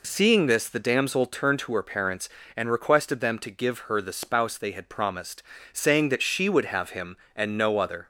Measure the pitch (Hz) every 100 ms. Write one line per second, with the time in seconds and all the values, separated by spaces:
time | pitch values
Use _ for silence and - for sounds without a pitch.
0 | - - 208 220 147 113 - 117 120 127
1 | 135 135 123 - 139 139 - 110 - 104
2 | 95 92 - - - - 117 117 - 151
3 | - 131 120 113 117 98 123 120 - 107
4 | 95 - - 120 113 - 107 95 - -
5 | 104 90 87 - - - - - 151 147
6 | 151 127 - - 190 165 - 98 90 92
7 | 90 90 _ - 107 107 110 104 90 87